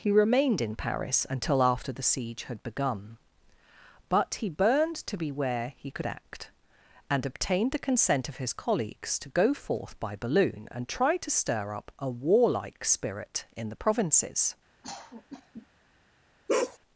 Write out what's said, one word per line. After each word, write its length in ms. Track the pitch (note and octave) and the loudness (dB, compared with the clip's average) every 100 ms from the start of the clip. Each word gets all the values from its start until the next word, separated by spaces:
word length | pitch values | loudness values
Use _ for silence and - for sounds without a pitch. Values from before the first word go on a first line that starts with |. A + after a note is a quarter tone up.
He 80 | G#3 | 6
remained 520 | G#3 G#3+ B3+ C#4+ F3+ | 6 6 4 4 2
in 140 | A2 | 0
Paris 520 | A2 A#2 A2 A2 A#2 - | -2 -4 -2 0 -2 0
until 320 | C3+ - C3+ | -2 2 4
after 300 | B2+ B2 - | 4 4 -4
the 100 | B2 | -2
siege 440 | - - A#2 A#2 | -2 0 -4 -8
had 180 | - A#2 | -10 -8
begun; 540 | A#2 G#2+ C#3 G#2 G#2 A2+ _ _ _ _ _ - - - _ | -6 -2 -2 -2 -8 -18 _ _ _ _ _ -20 -20 -20 _
but 240 | F#3+ - | 2 2
he 160 | - G3+ | -2 -4
burned 460 | D#3 G3 C#4 D#4+ | 2 4 4 2
to 200 | D#4+ - | -2 -8
be 160 | F3 D#3 | -4 -4
where 440 | C#3 C3 B2 A#2+ - | -2 0 0 -4 -8
he 140 | C#3 | -10
could 160 | - - | -6 -6
act, 420 | - _ - - _ _ _ _ - _ | -6 _ -16 -16 _ _ _ _ -20 _
and 160 | C#3 | 0
obtained 480 | B2+ - - F#3 B3 | 0 -4 0 2 2
the 140 | C#4+ | 0
consent 420 | - B3+ - C#3 B2+ | 0 0 2 2 0
of 100 | B2+ | -6
his 140 | B2+ | -6
colleagues 680 | - - F#3+ G#2+ - - - | -4 0 0 0 -8 -8 -6
to 100 | C3+ | -4
go 240 | E3+ A3 | 2 2
forth 460 | C#4+ - A2 - - | 2 -4 -4 -4 -8
by 160 | G#2 | -8
balloon 520 | G2+ A#2 E3+ D#3 - G#2+ | -4 0 4 2 0 -10
and 160 | B2 B2 | -8 -8
try 300 | - C4 F4 | 0 0 0
to 120 | - | -2
stir 460 | - - A2+ G2+ | -2 0 -2 -2
up 160 | G#2 - - | -6 -10 -8
a 100 | C3+ | -6
warlike 760 | A#2+ C#3 A3 A#3 G#2+ G2+ _ | -4 4 6 6 2 -4 _
spirit 600 | - - A#2+ G2 - - - | -2 0 -2 -6 -8 -10 -10
in 140 | - G#3+ | -10 -8
the 60 | |
Provinces. 800 | G#3+ G#3+ A3 F3+ - - - - - _ _ - - - A3+ _ C#4 _ - - _ _ _ _ _ _ _ - - - - _ | -2 0 2 4 2 2 -2 -4 -4 _ _ -16 -16 -16 -20 _ -18 _ -20 -20 _ _ _ _ _ _ _ 0 0 0 -6 _